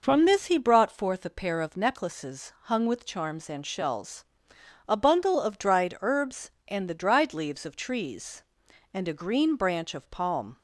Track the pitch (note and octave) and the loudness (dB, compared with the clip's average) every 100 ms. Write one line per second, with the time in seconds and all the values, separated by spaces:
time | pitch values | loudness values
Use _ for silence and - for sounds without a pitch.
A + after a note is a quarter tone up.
0 | - C#4+ E4 G4 - E4+ A#3 A#3 A3 - | 4 6 6 6 2 2 6 6 6 0
1 | F#3+ F#3 F3 - F#3 E3 D#3+ F3+ A3+ C4+ | -4 -4 -6 -6 -4 -2 -4 0 -2 -2
2 | F3 - C3+ C3 - _ - A3+ A#3 A#3+ | -8 -8 -12 -14 -18 _ -4 0 0 -2
3 | - F#3 D#3 D#3 - D3 - - D#3 A2+ | -6 -6 -6 -6 -10 -10 -8 -4 -2 -4
4 | - - _ _ _ - - - - G#3 | -8 -18 _ _ _ -20 -20 -20 -2 2
5 | B3+ F4 F#4+ F4 A3 G3+ G3+ F#3 F3+ - | 4 4 2 0 0 -2 2 4 2 -2
6 | G3+ C#4+ C#4 - - _ - G3+ F3+ E3 | -2 0 -2 -8 -18 _ -8 -6 -6 -2
7 | F#3 A3 - D#3 D3+ C#3+ D#3 - - B3 | 2 4 2 -2 -4 -6 -10 -10 -6 -4
8 | D3+ G2+ - - _ _ _ _ _ F#3+ | -4 -10 -14 -16 _ _ _ _ _ -6
9 | F3 D#3+ F3 B3 D#4 D4 F#3+ E3+ E3 D3 | -4 -4 -2 0 2 2 0 0 -4 -10
10 | _ - F3+ D#3 G#2 A#2+ | _ -4 -2 -2 -6 -12